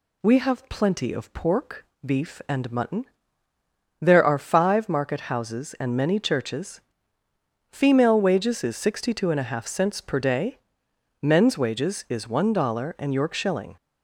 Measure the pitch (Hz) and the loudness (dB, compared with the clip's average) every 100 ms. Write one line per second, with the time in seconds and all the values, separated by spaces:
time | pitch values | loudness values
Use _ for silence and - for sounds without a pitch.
0 | _ _ 202 262 262 247 _ - 202 175 | _ _ 4 4 2 -4 _ -2 0 0
1 | 120 - - - 165 202 - - _ _ | -4 -6 -10 -4 -2 -2 -4 -20 _ _
2 | 131 135 160 - - 135 123 120 120 196 | -4 -2 -4 -12 -6 -6 -4 -4 -4 -6
3 | 262 _ _ _ _ _ _ _ _ _ | -8 _ _ _ _ _ _ _ _ _
4 | 156 175 147 143 - 165 180 208 214 151 | 4 6 6 0 2 2 4 0 0 -4
5 | 143 143 - 120 113 113 143 - 127 123 | -2 -6 -4 -6 -4 -8 -10 -6 -4 0
6 | 147 208 - 143 - 131 196 - _ _ | 0 -2 -2 -4 -4 -10 -10 -16 _ _
7 | _ _ _ _ _ _ _ - 277 269 | _ _ _ _ _ _ _ 0 4 6
8 | 233 220 190 185 226 233 120 113 214 - | 6 6 4 2 0 -4 -6 -2 -4 -2
9 | - 226 180 147 120 120 - - 196 - | -6 -2 -2 -2 -4 -6 -6 -2 -2 -4
10 | - 139 131 127 208 - _ _ _ _ | -4 -2 0 0 -2 -8 _ _ _ _
11 | _ _ 143 156 247 180 117 113 156 202 | _ _ 4 6 6 2 -2 0 -4 -4
12 | - 120 107 120 208 202 131 113 143 - | -6 -6 -2 0 0 0 0 -2 -6 -6
13 | 143 135 156 - 202 139 87 95 _ _ | -4 -2 -2 -4 -4 -4 -8 -18 _ _